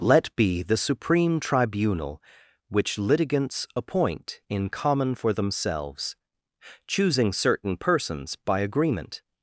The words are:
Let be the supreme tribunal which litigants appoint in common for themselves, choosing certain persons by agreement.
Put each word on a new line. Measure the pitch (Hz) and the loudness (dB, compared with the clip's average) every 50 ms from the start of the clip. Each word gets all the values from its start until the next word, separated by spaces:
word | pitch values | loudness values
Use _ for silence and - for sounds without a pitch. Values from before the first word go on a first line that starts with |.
| 85 | 6
Let | 110 131 160 - - _ | 6 4 4 4 0 _
be | - 110 95 90 87 85 | 2 2 2 2 -2 0
the | 87 110 | 0 0
supreme | 107 - - 135 - - - 165 175 170 170 165 156 | 0 2 -2 -4 -4 0 2 2 4 4 2 0 -2
tribunal | - - 147 127 123 113 104 101 107 107 98 82 73 71 73 - _ - - - - _ _ _ _ _ | -2 0 2 2 2 0 0 0 2 2 2 0 -2 -4 -8 -10 _ -20 -20 -20 -20 _ _ _ _ _
which | 104 104 101 - - | 0 0 0 0 -4
litigants | 107 101 104 143 156 165 131 143 139 139 123 - - - _ - | -4 2 2 2 2 2 0 0 0 0 -2 -4 -10 -10 _ -6
appoint | 123 - - - 190 165 101 78 - - - - - _ _ | -6 -6 -2 0 0 0 0 0 -4 -10 -16 -16 -16 _ _
in | 107 98 98 95 | -2 -2 -2 -2
common | - - - 147 143 139 135 131 | -4 -2 0 0 2 2 0 -2
for | 127 - - 113 | -2 -2 -2 -2
themselves, | 101 110 101 101 95 - - 104 82 76 73 71 67 - - - - _ _ _ _ _ _ _ _ _ - - - _ _ | 0 0 -2 -2 -2 -4 -4 -4 -4 -4 -6 -8 -10 -10 -12 -12 -12 _ _ _ _ _ _ _ _ _ -20 -20 -20 _ _
choosing | - - - 196 185 147 135 117 101 | -6 -2 0 2 2 4 4 2 2
certain | 92 - - 135 113 - - 98 92 | 2 2 2 0 0 2 -2 -4 -4
persons | - - 180 180 151 - - 82 71 67 - - | -2 0 0 0 0 0 -4 -8 -8 -8 -12 -14
by | _ _ - 98 95 | _ _ -2 0 0
agreement. | 101 101 104 139 165 160 117 85 - - - - _ _ _ _ | -2 -2 0 0 0 0 0 -2 -6 -10 -16 -20 _ _ _ _